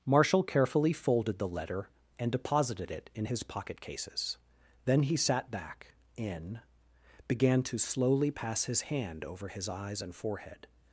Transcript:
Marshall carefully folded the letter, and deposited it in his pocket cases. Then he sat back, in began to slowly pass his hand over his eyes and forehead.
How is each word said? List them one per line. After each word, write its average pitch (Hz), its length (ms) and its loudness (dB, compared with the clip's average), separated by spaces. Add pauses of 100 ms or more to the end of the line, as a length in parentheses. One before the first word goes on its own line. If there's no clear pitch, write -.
Marshall 151 380 6
carefully 151 500 2
folded 113 460 2
the 101 80 -2
letter, 87 420 -6 (280)
and 120 140 -2
deposited 123 600 0
it 80 240 -10
in 107 100 -2
his 110 200 -2
pocket - 380 -10
cases. - 560 -8 (480)
Then 135 180 4
he 143 140 0
sat - 340 0
back, 87 440 -10 (220)
in 101 440 -6 (680)
began 127 360 4
to 123 140 -4
slowly 135 540 2
pass 113 340 -4
his 123 180 -2
hand 92 400 -4
over 92 260 -8
his 95 200 -6
eyes 101 320 -6
and 90 140 -8
forehead. 101 520 -8 (260)